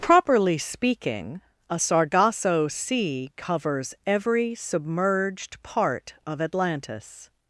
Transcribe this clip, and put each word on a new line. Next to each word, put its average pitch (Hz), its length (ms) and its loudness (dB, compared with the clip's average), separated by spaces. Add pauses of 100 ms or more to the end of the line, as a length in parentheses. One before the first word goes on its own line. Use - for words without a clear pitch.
Properly 233 560 4
speaking, 139 840 -4 (280)
a 170 100 -2
Sargasso 170 880 2
Sea 143 680 -4
covers 147 580 -4 (120)
every 233 480 0
submerged 190 1080 -4
part - 520 -2 (120)
of 151 140 -8
Atlantis. 160 880 -4 (200)